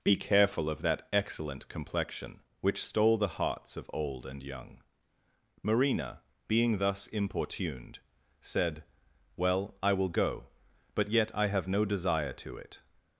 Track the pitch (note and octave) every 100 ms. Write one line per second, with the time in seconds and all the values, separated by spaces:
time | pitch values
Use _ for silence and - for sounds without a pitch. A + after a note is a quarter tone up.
0 | - F#2+ - G2+ G2+ - D#2 D2+ E2 D#2
1 | - G2+ - - D2+ C#2 - - D2+ E2+
2 | D#2+ - A#1 - _ _ G2 - - G#2+
3 | A2 A2 G2 - D#2+ - - - - D2+
4 | D2+ C2 B1+ C2+ C2+ C2 G1+ - _ _
5 | _ _ _ _ _ _ G#2+ A2+ C#3 G#2
6 | B1+ A1 _ _ - A2+ A#2+ G2+ G2 F#2+
7 | - G#2+ G2+ F2 D2+ - F2 C2 A1 A1
8 | _ _ _ _ - G2+ F2 D2+ - _
9 | _ _ _ - F2+ F#2 G2 - G2+ F#2+
10 | F#2+ E2 F2+ A1+ - _ _ _ _ -
11 | G#2 A2+ A2 G#2 G#2 G2 F2 G2 G#2 G2+
12 | F2+ D#2+ C#2+ B1+ - A#1 - - _ _
13 | _